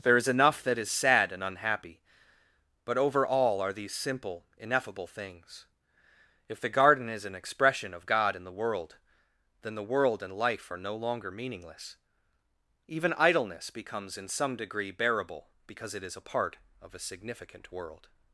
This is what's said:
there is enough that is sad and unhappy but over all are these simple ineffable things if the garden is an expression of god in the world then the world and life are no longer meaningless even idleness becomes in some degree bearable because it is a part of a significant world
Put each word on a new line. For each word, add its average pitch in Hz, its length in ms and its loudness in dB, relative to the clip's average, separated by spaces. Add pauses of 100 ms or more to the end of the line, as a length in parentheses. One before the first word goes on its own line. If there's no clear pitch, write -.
there 123 160 8
is 120 100 2
enough 135 360 4
that 120 160 0
is 107 100 -6
sad 113 420 4
and 95 120 -8
unhappy 95 580 -6 (840)
but 120 120 0
over 135 280 4
all 123 360 2
are 98 120 0
these 104 200 -10
simple 110 520 -6 (120)
ineffable 110 480 -2
things 90 640 -14 (840)
if 110 100 -8
the 120 100 -4
garden 131 380 6
is 110 160 -6
an 98 120 -8
expression 104 580 2
of 87 140 -14
god 107 280 4
in 90 100 -10
the 90 140 -12
world 104 380 -4 (680)
then 110 120 -8
the 107 100 -8
world 117 380 2
and 95 100 -10
life 110 380 -2
are 90 80 -8
no 98 180 -6
longer 113 340 -4
meaningless 95 680 -12 (920)
even 160 260 0
idleness 143 560 4
becomes 101 460 -10
in 98 120 -12
some 131 280 -2
degree 104 340 -6
bearable 95 580 -2 (180)
because 107 280 -12
it 95 100 -8
is 92 120 -10
a - 60 -16
part 101 340 -2 (240)
of 87 140 -20
a 90 60 -16
significant 95 680 -12
world 87 380 -10 (260)